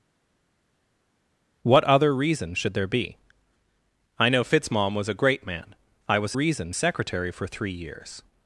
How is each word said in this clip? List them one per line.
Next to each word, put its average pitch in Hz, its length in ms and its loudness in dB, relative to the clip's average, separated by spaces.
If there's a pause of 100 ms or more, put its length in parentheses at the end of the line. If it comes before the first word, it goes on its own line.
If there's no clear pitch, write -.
(1600)
What 120 220 6
other 139 300 4
reason 131 400 -2
should 95 200 -4
there 98 120 0
be?" 110 320 -4 (1000)
"I 117 100 6
know 127 160 4
FitzMaugham 104 500 2
was 104 140 -2
a 107 60 -2
great 135 320 0
man... 87 280 -10 (340)
I 104 100 4
was 104 160 -2
reason 131 440 -2
secretary 92 560 -4
for - 140 -8
three 98 260 -6
years." 85 500 -12 (240)